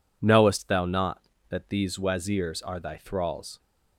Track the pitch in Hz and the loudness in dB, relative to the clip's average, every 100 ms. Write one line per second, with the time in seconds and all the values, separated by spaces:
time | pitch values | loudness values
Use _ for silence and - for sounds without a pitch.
0 | _ _ 107 110 107 - - 95 90 92 | _ _ 4 8 6 4 -2 -2 0 -2
1 | 92 - _ _ _ 92 _ 101 95 95 | -2 -6 _ _ _ -10 _ -2 -2 -2
2 | 95 92 87 101 85 78 - 90 80 76 | -2 -2 -2 -2 -2 -6 -10 -10 -10 -14
3 | - 98 85 76 - - _ _ _ | -8 -4 -4 -6 -12 -20 _ _ _